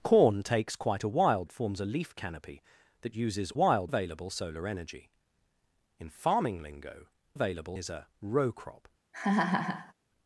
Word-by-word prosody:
Corn 120 - +8
takes 110 +1 0
quite 105 -3 -2
a 110 - +1
while 100 -2 +4
it 80 - -14
forms 105 -5 -4
a 100 - -3
leaf 150 - -4
canopy 80 -6 -10 0.4
that 120 -2 -7
uses 105 -6 -2
while - - +4
available 90 -1 -3
solar 85 -1 -5
energy. 95 -7 -8 0.9
In 80 - -13
farming 85 +2 +1
lingo, 75 -1 -15 0.3
available 90 -1 -3
is 95 -1 -7
a - - -10
"row 125 +4 +1
crop." - - -17
100 Hz, 140 wpm, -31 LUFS, 85-110 Hz, 0.9 s, Corn